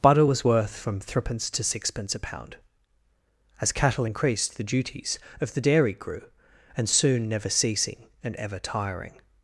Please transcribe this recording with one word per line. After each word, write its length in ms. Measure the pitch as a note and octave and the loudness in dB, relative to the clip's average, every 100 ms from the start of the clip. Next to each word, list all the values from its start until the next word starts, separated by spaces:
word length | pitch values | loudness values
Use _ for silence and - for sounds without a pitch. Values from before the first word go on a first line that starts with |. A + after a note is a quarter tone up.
Butter 240 | C#3 C#3+ | 8 8
was 220 | D3 C3 | 6 4
worth 320 | B2 A2+ G#2+ - | 4 4 2 -4
from 240 | - G2 | -6 -6
threepence 500 | - B2 - A#2 - | -4 -4 -2 -4 -4
to 140 | - | -4
sixpence 500 | A2 - - - G2 | -4 -4 -4 -6 -6
a 60 | - | -6
pound. 380 | - D2+ A#1 - _ _ _ _ _ _ _ _ _ _ | -6 -10 -12 -18 _ _ _ _ _ _ _ _ _ _
As 120 | A2 | -4
cattle 340 | - C#3+ B2+ | 2 2 2
increased 540 | A2+ G#2 C#3+ A2 - - | -2 0 0 0 -4 -6
the 60 | |
duties 540 | G#2 C3 B2+ - - - - - | -2 -2 -2 -8 -8 -10 -12 -8
of 160 | B2+ | -4
the 60 | - | 0
dairy 320 | C3 D#3 B2 | 4 4 4
grew, 300 | F#2 - F2 - _ _ _ _ - | 0 -8 -10 -10 _ _ _ _ -4
and 120 | A2 | 0
soon 400 | - C#3+ B2 A2 | 2 4 2 0
never 200 | A2 G2+ | -2 -2
ceasing 580 | - A#2 G#2 - - - _ | 0 0 -2 -4 -8 -20 _
and 120 | B2 | -10
ever 240 | G#2+ G#2 F#2+ | -8 -8 -8
tiring. 600 | - A2+ G2 F2+ - - _ _ | -6 -4 -4 -6 -10 -18 _ _